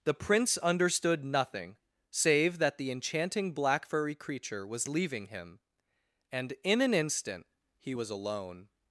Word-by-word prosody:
The 150 - +2
Prince 215 +9 +3
understood 175 -2 +2
nothing 130 -9 -2 0.4
save 160 +2 +4
that 150 -3 +2
the 135 -2 -4
enchanting 170 - -2
black 145 0 +1
furry 150 -1 -2
creature 125 -9 -8
was 115 +5 -3
leaving 145 - -2
him, 85 -5 -13 0.7
and 130 +1 -5
in 210 +7 +4
an 265 -4 +4
instant 155 -5 0 0.3
he 135 - -8
was 115 -4 -5
alone. 100 -2 -7
140 Hz, 140 wpm, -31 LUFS, 115-170 Hz, 0.7 s, save